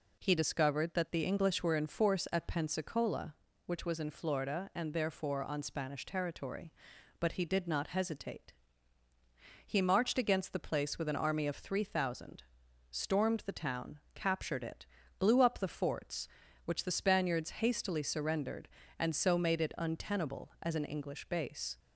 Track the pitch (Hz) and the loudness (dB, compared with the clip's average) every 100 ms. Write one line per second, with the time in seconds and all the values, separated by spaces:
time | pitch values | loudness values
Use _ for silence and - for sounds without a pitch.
0 | _ _ - 165 156 - 151 143 165 - | _ _ 2 2 2 4 2 4 0 -2
1 | 165 165 160 196 196 - 170 156 151 - | -2 0 0 2 2 2 0 2 0 2
2 | 214 196 - 170 - 170 156 - - 233 | 2 2 0 -2 0 -2 -2 -4 -2 0
3 | 233 147 151 - _ _ - 175 175 160 | 0 0 -6 -12 _ _ -6 -4 -2 -2
4 | 151 - 160 139 135 156 190 - 160 156 | -4 -4 -2 0 0 -4 -4 -6 -2 0
5 | 156 - 147 139 - 147 - - 135 139 | -2 -2 -2 -2 -2 -4 -4 -6 -6 -8
6 | - 190 180 - 131 87 160 _ - - | -6 -4 -4 -6 -6 -6 -10 _ -20 -20
7 | - _ 165 - 165 190 175 151 156 185 | -20 _ -2 0 0 0 2 0 0 -2
8 | 185 147 - - - _ _ _ _ _ | -2 -4 -8 -10 -14 _ _ _ _ _
9 | _ _ _ _ - - - 202 185 196 | _ _ _ _ -20 -20 -2 2 4 4
10 | 254 - 208 190 - 175 - 151 147 - | 4 0 2 2 2 -6 -2 0 0 -2
11 | 151 147 151 156 147 143 - 196 214 160 | -2 0 0 2 0 -4 -2 -2 0 -2
12 | 135 123 - - - _ _ _ _ - | -2 -4 -12 -16 -20 _ _ _ _ -8
13 | - 196 220 226 - - 143 123 - 147 | 2 4 4 2 -2 -4 -2 -2 -6 -12
14 | _ - 196 185 - 135 113 - - - | _ -2 0 0 -2 -4 -4 -10 -20 -20
15 | - _ 196 254 247 - 190 - 170 - | -20 _ 4 6 6 4 -4 0 0 0
16 | - - - - - - - 170 - - | -6 -10 -10 -16 -20 -12 -4 -4 -2 0
17 | 190 190 185 170 160 - 226 240 - 160 | 4 4 4 0 -2 0 0 2 0 -2
18 | 147 156 151 160 127 - - - - - | 0 -2 0 0 -2 -6 -12 -20 -20 -4
19 | 165 156 185 175 170 165 156 - 160 160 | -2 2 4 4 4 2 0 0 -2 -2
20 | - 202 147 - - - - 156 147 151 | -2 -2 0 -4 -8 -6 -2 0 -2 -4
21 | 143 143 - 175 139 - - - _ | -6 -10 -4 -2 -2 -6 -8 -10 _